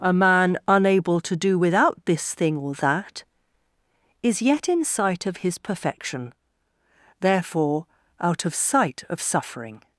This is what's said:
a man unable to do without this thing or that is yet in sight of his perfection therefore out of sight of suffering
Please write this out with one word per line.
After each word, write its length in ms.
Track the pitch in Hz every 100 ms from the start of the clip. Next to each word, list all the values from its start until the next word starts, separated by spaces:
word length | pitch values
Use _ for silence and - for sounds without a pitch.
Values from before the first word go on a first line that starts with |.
a 80 | 185
man 460 | 180 190 185 180 180 -
unable 540 | 196 196 190 180 170
to 140 | -
do 240 | 170 196 185
without 460 | 175 185 311 -
this 280 | - 165 -
thing 240 | - 165 151
or 180 | 139 139
that 480 | 143 156 - - - _ _ _ _ _ _ _ _ _
is 200 | 240 208
yet 240 | 233 302 -
in 200 | 349 311
sight 400 | - 196 180 196
of 120 | 180
his 200 | 180 175
perfection 760 | - 190 147 - - 135 120 _ _ _ _ _ _ _ _ _
therefore 680 | 185 190 175 175 147 151 - _ _ _
out 280 | 175 160 170
of 80 |
sight 500 | - - 277 180 - -
of 100 | 151
suffering 600 | - 170 - 127 113 107 _